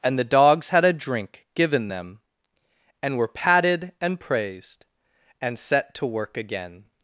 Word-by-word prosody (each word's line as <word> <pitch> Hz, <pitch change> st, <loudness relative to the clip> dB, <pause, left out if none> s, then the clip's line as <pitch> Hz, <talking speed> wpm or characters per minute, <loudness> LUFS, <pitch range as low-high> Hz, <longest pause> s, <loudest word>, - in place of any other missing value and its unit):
And 130 Hz, +1 st, 0 dB
the 125 Hz, -, +1 dB
dogs 145 Hz, +5 st, +5 dB
had 175 Hz, -1 st, +5 dB
a 180 Hz, 0 st, +6 dB
drink 130 Hz, -, -7 dB
given 145 Hz, -10 st, +1 dB
them 95 Hz, +1 st, -11 dB, 0.8 s
and 140 Hz, -2 st, -3 dB
were 115 Hz, -1 st, 0 dB
patted 180 Hz, +3 st, +2 dB
and 175 Hz, 0 st, -3 dB
praised, 95 Hz, -3 st, -6 dB, 0.5 s
and 120 Hz, -2 st, -4 dB
set 140 Hz, +4 st, 0 dB
to 140 Hz, -, -4 dB
work 110 Hz, -4 st, -6 dB
again. 95 Hz, -4 st, -9 dB
130 Hz, 155 wpm, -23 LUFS, 105-165 Hz, 0.8 s, a